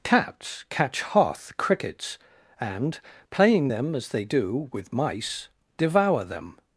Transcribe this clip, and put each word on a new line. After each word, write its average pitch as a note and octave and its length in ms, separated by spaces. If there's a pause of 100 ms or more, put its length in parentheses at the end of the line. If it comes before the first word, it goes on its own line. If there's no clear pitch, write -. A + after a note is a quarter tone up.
Cats - 640
catch - 320
hearth - 560
crickets, - 600 (420)
and, A2+ 400 (300)
playing F#3+ 400
them C3 280
as - 140
they G#2 160
do C3 460
with - 220
mice, A2+ 560 (280)
devour E3 460
them. F2 340 (180)